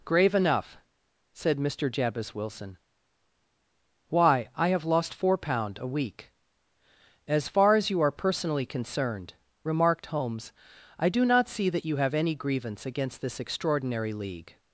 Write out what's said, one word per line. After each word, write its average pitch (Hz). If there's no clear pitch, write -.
"Grave 180
enough!" 165
said 151
Mister 143
Jabez 117
Wilson. 104
"Why, 156
I 170
have 180
lost 165
four 185
pound 113
a -
week." 131
"As 147
far 202
as 214
you 185
are 147
personally 160
concerned," 117
remarked 160
Holmes, 123
"I 180
do 247
not 247
see 196
that 170
you 156
have 135
any 160
grievance 127
against 131
this 131
extraordinary 123
league. 98